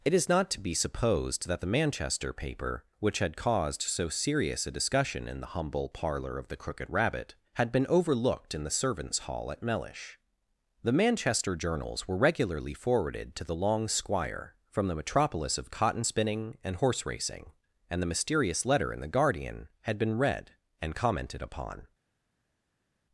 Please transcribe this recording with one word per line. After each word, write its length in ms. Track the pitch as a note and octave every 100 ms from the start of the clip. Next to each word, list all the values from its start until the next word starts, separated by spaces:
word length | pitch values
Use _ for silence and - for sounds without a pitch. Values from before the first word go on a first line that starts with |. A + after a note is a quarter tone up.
It 100 | D3
is 140 | F3+ -
not 200 | F3+ G3
to 80 | -
be 140 | F#2
supposed 720 | D#2+ D2 - A#2 E2 C2 - D#2+
that 140 | F2
the 60 | F2
Manchester 680 | B2 D#3 - C#2 - C2+
paper, 500 | - C#2 A#1+ B1+ A#1+ _ _
which 200 | G#2 -
had 180 | F2+ D#2
caused 460 | B2 A2 D#2 C#2
so 260 | - - E2+
serious 560 | - - D3 D#2+ B1
a 60 | D2
discussion 560 | - - C3+ C3+ C#2 A#1+
in 140 | C2
the 120 | B1
humble 360 | F2+ D#2 C#2+ C#2
parlor 500 | - D#2+ C#2 C2 C2
of 80 | C2
the 100 | -
"Crooked 320 | - C#2+ -
Rabbit," 460 | F#2 A2 B1 - - _
had 180 | - A#2
been 140 | C3
overlooked 720 | C3+ E3+ E3+ B2 A#2+ - -
in 80 | D#2
the 80 | D2+
servants' 560 | - C3+ F#2 C2 - -
hall 240 | A#1+ A#1+
at 100 | D2+
Mellish. 560 | A#2 G#2+ A#1 - - - _ _ _ _ _ _
The 100 | A2+
Manchester 640 | C#3 A3+ A#3+ C3+ A2 -
journals 520 | E2+ E2+ D#2 A#1 A#1 -
were 100 | F#2
regularly 560 | C#3 D#3+ A2 D#2 C2+
forwarded 600 | - A#2+ B2 D2+ A1+ A1+
to 80 | -
the 100 | E2+
long 340 | E2 G2 A2 A2
squire 680 | - - G2 G#2+ G2+ - _
from 220 | _ - G2
the 80 |
metropolis 640 | D#2 - C#3 D3 E2+ C#2+ -
of 100 | C2
cotton 360 | - A2 -
spinning 540 | A#2 - G#2+ G#2+ A2 -
and 140 | - F2+
horse 280 | C3 A#2
racing, 460 | - A#1 - G1+ - _ _ _ _
and 100 | F2
the 60 | F2
mysterious 580 | E2 - D#3 G#2 D#2+
letter 280 | A#2+ C#3+ B1
in 80 | A1+
the 60 | C#2+
Guardian 580 | C3 D3 - B1+ A1+ - _
had 180 | - G#2+
been 180 | A2+ A2
read 360 | C3+ G#1 - _ _ _
and 140 | D#2+
commented 460 | D2+ A#2+ E2 B1+ -
upon. 480 | - - A1+ G1+ A1 _ _ _ _ _ _ _ _ _ _ _ _